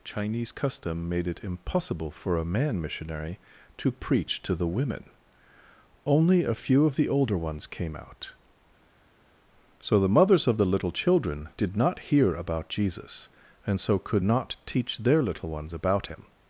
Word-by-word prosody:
Chinese 110 Hz, +2 st, -4 dB
custom 85 Hz, -, -4 dB
made 85 Hz, 0 st, -2 dB
it 85 Hz, -, -5 dB
impossible 90 Hz, -, -3 dB
for 85 Hz, +2 st, -2 dB
a 80 Hz, -, -2 dB
man 105 Hz, -, -1 dB
missionary 80 Hz, +1 st, -7 dB, 0.4 s
to -, -, 0 dB
preach -, -, -1 dB
to -, -, -1 dB
the 85 Hz, -, -2 dB
women. 115 Hz, +8 st, -3 dB, 1.0 s
Only 165 Hz, +5 st, +5 dB
a 115 Hz, -, -1 dB
few 130 Hz, +6 st, +4 dB
of 150 Hz, -4 st, +1 dB
the 150 Hz, -, +2 dB
older 135 Hz, -8 st, +2 dB
ones 80 Hz, -3 st, -4 dB
came 80 Hz, -3 st, -7 dB
out. -, -, -12 dB, 1.5 s
So 105 Hz, -, +3 dB
the 95 Hz, -1 st, +4 dB
mothers 185 Hz, -, +6 dB
of 120 Hz, -3 st, +3 dB
the 105 Hz, -2 st, +3 dB
little 90 Hz, -1 st, 0 dB
children 80 Hz, -, +1 dB
did 100 Hz, -1 st, -2 dB
not 130 Hz, -, 0 dB
hear 145 Hz, -3 st, +5 dB
about 85 Hz, -2 st, -5 dB
Jesus 100 Hz, -5 st, -3 dB, 0.4 s
and 100 Hz, -2 st, 0 dB
so 100 Hz, +2 st, +2 dB
could 95 Hz, +1 st, -1 dB
not 115 Hz, +7 st, +1 dB
teach 125 Hz, -2 st, -2 dB
their 145 Hz, +8 st, +4 dB
little 80 Hz, -, -4 dB
ones 80 Hz, +1 st, -8 dB
about 95 Hz, +5 st, 0 dB
him. -, -, -15 dB
100 Hz, 165 wpm, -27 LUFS, 85-130 Hz, 1.5 s, mothers